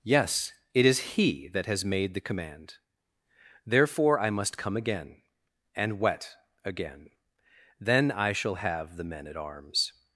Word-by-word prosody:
Yes, -, -, +3 dB, 0.2 s
it 125 Hz, -, +6 dB
is 130 Hz, 0 st, +5 dB
He 70 Hz, 0 st, +2 dB
that -, -, -3 dB
has 100 Hz, -3 st, -1 dB
made 95 Hz, -1 st, -1 dB
the 100 Hz, -, -6 dB
command; 80 Hz, -5 st, -8 dB, 0.9 s
therefore 150 Hz, +4 st, +5 dB
I 110 Hz, -, +1 dB
must 100 Hz, -1 st, -2 dB
come 100 Hz, -1 st, -4 dB
again, 110 Hz, -11 st, -4 dB, 0.5 s
and 105 Hz, 0 st, -2 dB
wet 110 Hz, -, -1 dB, 0.3 s
again; -, -, -8 dB, 0.7 s
then 130 Hz, +7 st, +4 dB
I 105 Hz, -4 st, 0 dB
shall 100 Hz, -, -1 dB
have 80 Hz, 0 st, -5 dB
the 85 Hz, -, -7 dB
men 80 Hz, -4 st, -10 dB
at 75 Hz, +2 st, -12 dB
arms." 75 Hz, -1 st, -1 dB
100 Hz, 150 wpm, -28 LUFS, 80-115 Hz, 0.9 s, it